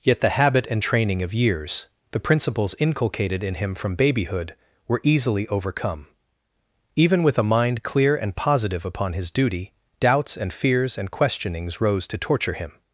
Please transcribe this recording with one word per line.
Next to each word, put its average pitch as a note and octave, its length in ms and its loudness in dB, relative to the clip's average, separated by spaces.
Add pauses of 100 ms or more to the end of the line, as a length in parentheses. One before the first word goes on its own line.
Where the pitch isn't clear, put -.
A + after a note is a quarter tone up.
Yet B2 180 4
the A2+ 80 4
habit C3 400 2
and A2 120 0
training G2+ 420 0
of F2+ 120 -4
years, G2 540 0 (240)
the A2+ 80 -2
principles A#2 600 0
inculcated G#2 640 -2
in F#2+ 120 -4
him G2 180 -4
from F#2 220 -4
babyhood, F#2+ 600 0 (320)
were A#2 160 0
easily B2 440 2
overcome. F#2+ 600 -6 (880)
Even E3+ 260 4
with D3+ 160 4
a A2+ 60 2
mind A#2 400 0
clear C#3 320 2
and G2+ 200 -4
positive A2 480 0
upon F#2+ 300 -4
his F2+ 160 -4
duty F#2+ 420 -2 (280)
doubts C3 380 2
and G2 140 -4
fears B2+ 460 0
and G2 140 -6
questionings F2 680 -2
rose G2+ 260 2
to F#2+ 100 -6
torture - 360 -2
him. - 180 -8 (220)